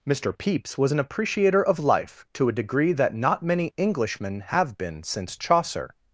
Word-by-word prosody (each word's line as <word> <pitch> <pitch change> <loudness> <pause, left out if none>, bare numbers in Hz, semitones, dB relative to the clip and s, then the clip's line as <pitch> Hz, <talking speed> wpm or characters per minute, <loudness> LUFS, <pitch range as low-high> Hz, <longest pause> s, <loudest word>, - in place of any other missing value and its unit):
Mister 140 -1 -1
Pepys 200 -7 -3
was 135 +1 +3
an 150 - +2
appreciator 195 +5 +2
of 195 -3 +2
life 150 -3 0
to 135 - +1
a 115 - +1
degree 135 +9 +1
that - - +1
not 130 +8 +1
many 170 -2 0
Englishmen 110 - -2
have 135 - -1
been 80 -4 -8
since 95 -1 -5
Chaucer. 170 0 0
145 Hz, 175 wpm, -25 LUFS, 110-175 Hz, -, was